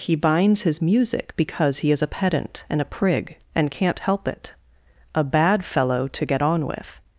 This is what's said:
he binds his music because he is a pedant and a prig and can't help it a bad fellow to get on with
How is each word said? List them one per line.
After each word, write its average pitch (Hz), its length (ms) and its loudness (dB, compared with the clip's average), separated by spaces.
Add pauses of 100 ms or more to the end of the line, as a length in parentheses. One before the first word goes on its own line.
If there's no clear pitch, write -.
he 165 140 0
binds 175 480 2
his 151 180 0
music 214 560 0
because 151 420 0
he 147 120 2
is 147 100 2
a 151 60 0
pedant - 640 -4
and 151 100 0
a 143 60 0
prig - 500 -2 (180)
and 151 160 0
can't - 300 -2
help 196 300 -2
it - 260 -12 (580)
a 151 120 2
bad 170 400 2
fellow 127 420 0
to - 180 -4
get 135 160 0
on 156 240 0
with - 360 -10 (160)